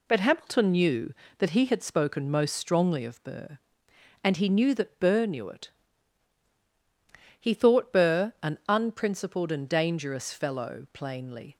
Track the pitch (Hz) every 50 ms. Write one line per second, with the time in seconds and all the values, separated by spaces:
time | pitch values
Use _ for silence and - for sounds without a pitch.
0 | _ _ 233 202 190 262 330 349 - - - 254 214 190 175 175 175 170 131 113
1 | - - - _ - - _ _ 190 165 156 233 262 254 254 190 - - _ 170
2 | 147 143 - 151 139 139 147 151 147 143 - - - - 175 165 180 180 165 139
3 | 117 117 117 _ _ - - - - - 147 - _ _ _ _ _ _ _ _
4 | - - _ _ - 190 190 151 202 196 190 208 247 277 277 - 190 - _ _
5 | 185 180 202 226 233 214 156 123 104 90 - - - - _ _ _ _ _ _
6 | _ _ _ _ _ _ _ _ _ _ _ _ _ _ _ _ _ _ _ _
7 | _ _ - - - - _ _ _ 233 208 - - 233 233 254 - - - 190
8 | 175 165 160 175 196 226 - _ - 151 151 - _ - 202 220 226 233 220 -
9 | - 208 196 - - 185 - 185 175 160 165 143 139 131 175 160 160 170 170 160
10 | 139 139 135 127 - - - - - 143 135 127 120 120 123 113 135 _ _ -
11 | 147 135 131 127 127 127 120 117 120 139 -